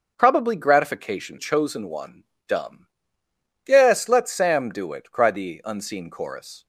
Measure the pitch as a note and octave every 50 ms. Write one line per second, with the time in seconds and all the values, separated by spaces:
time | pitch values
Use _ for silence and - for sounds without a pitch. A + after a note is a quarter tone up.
0 | _ _ _ - A#3+ B3+ C#4 D#4 A#3 A#3 A3+ E3 C#3+ C#3+ C#3+ D3 D3+ - B2+ -
1 | - - G2+ F2 - - D#2 - - - D3+ D3+ D3+ C#3 - B2+ G#2 F2 D#2 D2+
2 | C2+ - - - _ _ _ _ _ - G2+ E2 C#2 A#1 - _ _ _ _ _
3 | _ _ _ _ _ _ _ _ _ _ _ _ _ - C4+ C#4 C4 B3 G3+ -
4 | - - A#3+ B3 - - - - F#3 F3 D#3+ C#3 B2+ A2+ F2+ G2+ F#2+ D#2+ D2 C2+
5 | _ _ - - A#2+ A2 F#2+ G2+ F#2+ F2+ D#2+ D#2 - A2 G#2+ G2+ F#2+ - A2 F#2+
6 | F2 E2 - - E2+ C#2 C2+ C2+ - - - - _